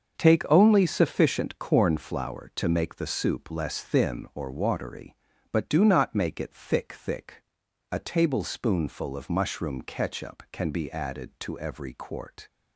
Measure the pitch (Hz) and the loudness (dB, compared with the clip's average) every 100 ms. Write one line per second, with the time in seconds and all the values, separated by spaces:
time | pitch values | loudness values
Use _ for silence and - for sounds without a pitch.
0 | _ - 165 165 - 165 214 208 180 - | _ 4 6 6 6 6 8 6 2 2
1 | 160 - 151 - - - - 139 95 78 | 0 4 2 2 -6 -8 0 4 4 2
2 | - 78 64 60 - - 90 85 82 - | -2 -6 -6 -10 -12 -4 0 0 -2 -6
3 | 78 - 104 73 - 80 78 - - 139 | -8 -2 -2 -2 -4 -6 -6 -6 -2 0
4 | 90 58 52 - 67 69 107 101 64 50 | 0 -2 -10 -10 -8 -4 -2 -2 -6 -12
5 | - _ _ _ _ 110 - 156 214 170 | -16 _ _ _ _ -4 2 4 6 4
6 | 131 104 87 - - - - 127 - - | 2 0 -2 -4 -10 -10 -4 -4 -4 -12
7 | - - - - _ _ _ _ _ 101 | -8 -8 -10 -20 _ _ _ _ _ -8
8 | - 170 165 123 87 - 120 90 76 - | -4 0 0 0 -4 -4 0 2 0 -4
9 | 73 69 67 87 101 - 80 65 - - | -8 -6 -2 -2 -2 -4 -6 -6 -8 -6
10 | 98 - - - - - 85 85 73 80 | -6 -6 -12 -16 -18 -6 -4 -2 -4 -6
11 | 69 71 64 _ - 76 78 69 67 65 | -6 -8 -12 _ -10 -8 -8 -8 -12 -12
12 | - 67 - - - _ _ | -10 -10 -10 -18 -20 _ _